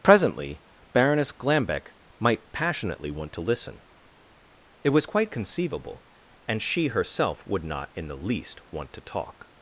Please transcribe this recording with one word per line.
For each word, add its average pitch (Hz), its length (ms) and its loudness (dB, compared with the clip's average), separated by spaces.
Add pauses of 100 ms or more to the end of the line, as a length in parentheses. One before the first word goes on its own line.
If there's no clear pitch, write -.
Presently 87 580 6 (320)
Baroness 143 380 4
Glambeck 123 600 0 (260)
might 113 320 0
passionately 107 600 -4
want 78 220 -8
to 87 80 -8
listen 113 400 -4 (1000)
it 147 60 4
was 143 160 4
quite 220 280 0
conceivable 110 720 -6 (440)
and 110 160 -2
she 165 260 0
herself 104 580 -2
would 92 180 -2
not 73 300 -6
in 82 140 -8
the 71 80 -8
least 90 540 -6
want 76 220 -8
to - 80 -14
talk. - 480 -10 (140)